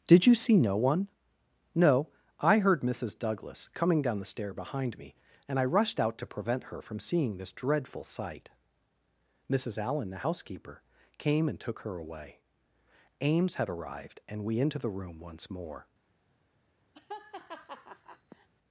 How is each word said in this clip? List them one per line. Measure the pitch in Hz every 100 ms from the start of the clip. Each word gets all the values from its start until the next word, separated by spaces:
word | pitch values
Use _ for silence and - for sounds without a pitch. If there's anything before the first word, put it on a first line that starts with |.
| -
"Did | 180
you | 240
see | 233 - 208
no | 110
one?" | 98 127 160 196 _ _ _ _ _ _
"No. | 165 170 131 156 _ _ _
I | 156 214
heard | 190 160
Missus | 123 120 110
Douglas | - 113 110 73 - -
coming | - 170 160
down | 131 104
the |
stair | 95 - 101
behind | 95 90 135 131 -
me, | - _ _ _ -
and | 135
I |
rushed | 131 180 220 -
out | 113 -
to |
prevent | 117 - 104 127
her | - 80
from | - 110
seeing | - 170 131 92
this | 95
dreadful | - 127 151 135 -
sight. | - - 95 76 - _ _ _ _ _ _ _ _ _ -
Missus | 135 120 110
Allen, | 107 147 98
the | 95
housekeeper, | 143 175 - 92 - - _ _ _ -
came | 151 151 160
and | 87
took | - 110
her | 110 90
away. | 80 80 76 - _ _ _ _ _ _ _ _
Ames | 143 165 180
had | - 107
arrived, | 85 73 71 - - -
and | 107
we | 104 113
into | 147 147
the | 123
room | 95 92 80
once | 85 82 -
more." | 92 85 71 - _ _ _ _ _ _ _ _ _ _ - _ 415 415 403 - 320 - - - - - - _ - _ _ _